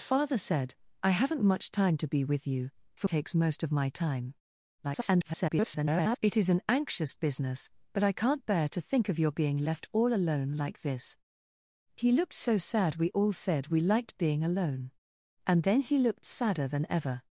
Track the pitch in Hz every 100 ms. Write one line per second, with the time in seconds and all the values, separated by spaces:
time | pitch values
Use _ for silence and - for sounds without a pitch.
0 | - 269 294 233 - 151 131 - - -
1 | 190 180 269 320 202 190 - - 190 156
2 | 143 143 135 143 139 131 127 - - -
3 | 190 160 147 165 165 151 147 143 135 -
4 | 165 131 123 - _ _ _ _ 143 139
5 | - 180 - - 165 160 - 151 151 160
6 | 165 - 214 220 180 175 - 262 294 -
7 | 156 - 151 135 131 131 - - - -
8 | 202 190 240 285 - 185 151 - - 262
9 | 202 160 156 147 147 143 147 160 - 220
10 | 240 226 170 147 139 147 143 - 147 127
11 | - - _ _ _ _ _ _ _ -
12 | 240 247 - - - 214 - 220 180 160
13 | 165 196 208 190 - 151 147 160 170 220
14 | 233 - 160 147 160 185 170 131 127 _
15 | _ _ _ _ - 175 175 240 262 285
16 | 247 - - - 226 147 135 143 - 175
17 | 143 123 _